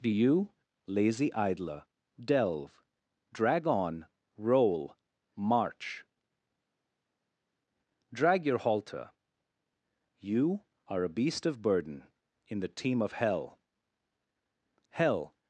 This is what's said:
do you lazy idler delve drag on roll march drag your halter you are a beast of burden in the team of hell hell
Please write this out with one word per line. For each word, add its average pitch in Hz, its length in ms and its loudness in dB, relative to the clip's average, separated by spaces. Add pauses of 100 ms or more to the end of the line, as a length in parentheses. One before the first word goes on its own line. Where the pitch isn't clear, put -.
do 120 80 0
you 131 400 4 (380)
lazy 107 480 0
idler 90 480 -4 (360)
delve 113 640 -2 (520)
drag 151 320 2
on 87 400 0 (320)
roll 107 580 2 (400)
march 107 680 -2 (2000)
drag 165 320 2
your 127 140 2
halter 104 500 -2 (1080)
you 135 420 0 (280)
are 92 160 -2
a 82 100 -4
beast 127 320 -2
of 143 160 -2
burden 85 440 0 (440)
in 104 120 -6
the 92 80 -4
team 127 340 -2
of 101 100 -2
hell 95 460 -2 (1300)
hell 117 460 0 (160)